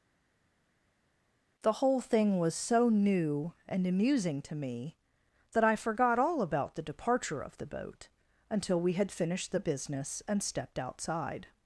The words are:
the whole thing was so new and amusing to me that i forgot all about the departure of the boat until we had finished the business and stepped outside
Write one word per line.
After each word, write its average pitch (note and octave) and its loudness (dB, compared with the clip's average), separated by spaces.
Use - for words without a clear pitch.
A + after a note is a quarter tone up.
the A3 4
whole C4 2
thing G#3 2
was E3 2
so A#3+ 2
new E3+ 2
and F#3 0
amusing F#3 2
to - -10
me C3 -8
that A3+ 4
i A3 6
forgot A#3 2
all D4 2
about D3 -2
the G3 -6
departure E3 -2
of - -12
the - -8
boat - -12
until F#3 0
we F3 2
had F#3+ 0
finished F3 -4
the A#3 0
business C#3 -6
and G3+ 0
stepped - -6
outside C#3+ -6